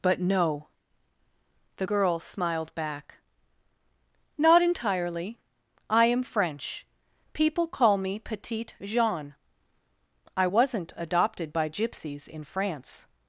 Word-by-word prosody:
"But 185 -1 +3
no." 175 -5 +1 1.1
The 190 - -1
girl 190 -3 +2
smiled 165 -2 -4
back. 150 -2 -6 1.2
"Not 325 +3 +8
entirely. 195 - -1 0.5
I 230 +1 +6
am 245 +2 +3
French. 175 - -3 0.5
People 315 +2 +2
call 235 - +4
me 190 +1 -3
Petite 225 +1 -7
Jeanne. 200 - -1 1.0
I 185 0 +4
wasn't 215 -2 +2
adopted 170 -1 0
by 155 -1 0
gypsies 155 -6 -5
in 155 -1 -11
France. 180 -3 -5
190 Hz, 105 wpm, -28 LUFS, 165-225 Hz, 1.2 s, Not